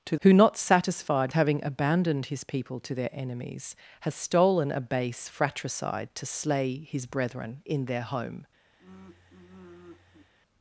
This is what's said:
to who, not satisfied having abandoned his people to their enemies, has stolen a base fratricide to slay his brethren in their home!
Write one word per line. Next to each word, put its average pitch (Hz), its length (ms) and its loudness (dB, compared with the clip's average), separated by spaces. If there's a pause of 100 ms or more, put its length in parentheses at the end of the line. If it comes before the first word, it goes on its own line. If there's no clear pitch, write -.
to 160 140 -2
who, 196 120 10
not 196 240 8
satisfied 147 760 2
having 147 300 2
abandoned 147 640 0
his - 180 -8
people 127 360 -6
to - 140 -10
their 123 180 -4
enemies, 127 640 -10 (260)
has 156 120 -2
stolen 175 580 2
a 139 80 -4
base 123 480 -6
fratricide - 880 -4
to - 100 -10
slay 135 520 -2
his 143 280 -8
brethren 127 600 -6
in 139 200 -2
their 120 160 -4
home! 117 440 -8 (2250)